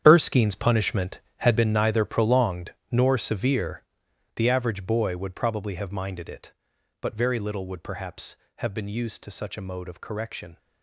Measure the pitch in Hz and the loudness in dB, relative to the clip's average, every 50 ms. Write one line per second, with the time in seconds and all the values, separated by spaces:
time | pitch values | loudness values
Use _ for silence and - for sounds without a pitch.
0 | _ 151 165 165 - - - 131 113 107 - - - 123 117 110 104 - - 104 | _ 8 8 8 6 4 4 4 4 4 0 2 2 2 4 4 0 0 0 -2
1 | 92 95 - - _ _ _ _ - 123 113 113 113 110 107 110 110 110 104 113 | -2 -2 -6 -14 _ _ _ _ 2 2 4 4 2 4 4 4 2 4 2 2
2 | 104 - - - 110 110 123 131 120 98 87 90 87 - - _ _ _ 120 117 | 0 0 0 0 2 4 4 4 2 0 -2 -6 -8 -12 -16 _ _ _ 2 2
3 | 127 131 135 127 - - 110 95 107 135 139 113 90 80 85 - _ _ _ _ | 4 4 2 0 0 -2 -2 0 0 0 0 0 -2 -4 -6 -10 _ _ _ _
4 | _ _ _ _ _ _ _ - 113 120 127 131 120 120 104 95 92 92 113 117 | _ _ _ _ _ _ _ 0 2 2 2 2 0 -2 -4 -2 -2 0 0 0
5 | 110 95 90 87 95 95 90 - - 117 107 107 98 104 92 85 101 90 98 98 | 0 0 -2 -4 -6 -8 -4 -4 -4 -2 -2 -2 -6 -6 -6 -6 -6 -6 -4 -6
6 | 95 98 95 85 85 - 76 - - - _ _ _ _ _ _ _ _ _ _ | -4 -4 -6 -8 -10 -10 -12 -14 -16 -20 _ _ _ _ _ _ _ _ _ _
7 | - 113 - 107 120 127 127 113 101 104 101 101 95 92 92 87 - - 95 85 | -6 -6 -2 0 0 0 0 -2 -2 -4 -4 -4 -4 -6 -8 -8 -8 -10 -8 -6
8 | 98 90 - - - - - _ _ _ _ - - 113 98 113 101 101 104 117 | -8 -8 -6 -6 -6 -6 -8 _ _ _ _ -6 -6 -4 -4 -4 -6 -4 -4 -4
9 | 120 110 - - - 104 - - 113 101 - - 98 95 92 90 90 87 85 - | -4 -4 -6 -8 -8 -8 -6 -6 -6 -6 -8 -8 -8 -8 -8 -8 -8 -10 -12 -14
10 | - - 107 107 113 - - - 104 90 85 _ _ _ _ _ | -10 -8 -6 -6 -6 -8 -10 -12 -12 -12 -16 _ _ _ _ _